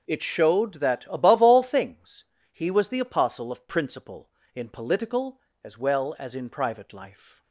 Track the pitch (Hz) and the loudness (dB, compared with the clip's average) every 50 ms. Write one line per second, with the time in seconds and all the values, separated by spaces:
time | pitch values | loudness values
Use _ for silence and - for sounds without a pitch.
0 | _ - 165 147 - - - - 160 156 175 196 226 214 170 147 143 131 123 - | _ -6 -6 -4 -4 -6 0 2 2 4 4 2 -2 -4 -4 -2 -2 -2 -2 -2
1 | - - 180 139 127 185 226 214 233 233 247 254 247 - - 277 - - - _ | -6 -12 -4 4 6 6 8 8 8 8 8 6 4 2 -2 -2 -2 -2 -8 _
2 | _ - - - - _ _ _ _ _ _ - 165 175 185 208 202 - 254 254 | _ -14 -14 -14 -16 _ _ _ _ _ _ -6 -4 0 0 0 0 0 -4 -6
3 | 254 - - 160 135 123 - - 120 120 123 - _ - - 175 151 127 - 127 | -6 -2 0 0 2 2 0 -6 -6 -8 -10 -12 _ -4 -4 -4 -2 -2 -6 -8
4 | _ - 98 78 - _ _ _ _ _ _ 127 120 110 - - 113 123 175 196 | _ -16 -18 -18 -18 _ _ _ _ _ _ -12 -12 -12 -10 -12 -4 -2 -2 -2
5 | 226 220 247 247 262 269 262 _ _ _ _ _ - 110 110 113 123 135 139 139 | -2 -4 -4 -4 -4 -6 -12 _ _ _ _ _ -20 -20 -12 -4 -2 -2 0 0
6 | 135 143 156 - 139 127 120 131 127 120 - - 135 120 113 110 101 - - 98 | -2 -6 -8 -10 -10 -10 -8 -8 -10 -10 -6 -4 -4 -4 -4 -8 -16 -18 -16 -18
7 | 95 98 98 - - - - - _ _ | -18 -18 -20 -20 -20 -20 -20 -20 _ _